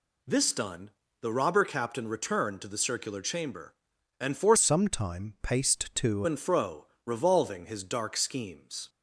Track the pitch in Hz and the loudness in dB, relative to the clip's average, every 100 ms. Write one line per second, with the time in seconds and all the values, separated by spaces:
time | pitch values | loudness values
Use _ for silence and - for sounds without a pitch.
0 | _ _ - 247 269 - 104 85 101 _ | _ _ -2 0 2 0 -6 -8 -16 _
1 | _ _ 117 120 147 185 185 143 120 - | _ _ -4 2 4 4 2 -2 -4 -4
2 | 113 110 - 208 113 95 104 101 - 120 | -6 -6 -2 -2 -2 -4 -8 -4 -2 -2
3 | - 101 95 170 151 90 73 _ _ _ | -6 -6 -4 -4 -6 -8 -16 _ _ _
4 | _ _ 131 139 202 220 - 151 202 - | _ _ -4 2 6 6 6 4 4 0
5 | 98 87 104 - - 127 135 - - - | -2 -4 -10 -6 0 0 2 0 -2 0
6 | 117 101 101 151 - 170 98 76 - _ | 0 2 0 -2 2 2 2 -6 -16 _
7 | - 117 170 180 131 92 85 110 95 127 | -6 0 4 4 2 -4 -8 -10 -4 -4
8 | 110 - - 135 104 76 69 - - _ | -2 -2 -2 -4 -8 -12 _ -14 -14 _